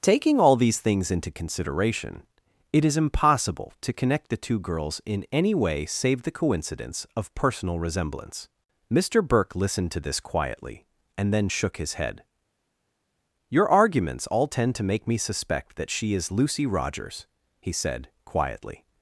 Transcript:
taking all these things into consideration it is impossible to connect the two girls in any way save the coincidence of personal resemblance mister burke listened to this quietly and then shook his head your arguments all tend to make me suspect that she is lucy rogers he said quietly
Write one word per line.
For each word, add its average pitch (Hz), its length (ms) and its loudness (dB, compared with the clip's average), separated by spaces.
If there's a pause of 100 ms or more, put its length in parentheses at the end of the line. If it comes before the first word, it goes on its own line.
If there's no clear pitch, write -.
taking 285 380 4
all 147 160 8
these 117 240 4
things 98 320 0
into 87 180 -2
consideration 80 920 -4 (500)
it 147 100 6
is 151 140 2
impossible 151 720 0 (100)
to 123 120 -4
connect 135 380 -2
the 110 80 -2
two 113 240 -2
girls 80 440 -4
in 101 280 -4
any 190 220 2
way 78 320 0
save 127 360 -2
the - 160 -8
coincidence 87 680 -2 (120)
of - 180 -8
personal 90 460 -2
resemblance 82 680 -6 (400)
mister 190 320 2
burke 117 360 2
listened 92 340 0
to 87 100 -4
this 71 200 -4
quietly 64 640 -6 (320)
and 101 160 2
then 104 160 2
shook - 320 -2
his 78 160 -6
head 62 300 -6 (1200)
your 165 200 4
arguments 131 580 4
all 123 200 2
tend 123 300 0
to 98 140 -2
make 107 180 -2
me 113 100 0
suspect - 600 -4
that - 120 -6
she 104 240 -2
is 92 160 -2
lucy 139 380 0
rogers 71 580 -4 (340)
he 92 120 -6
said 67 380 -4 (140)
quietly - 600 -4 (160)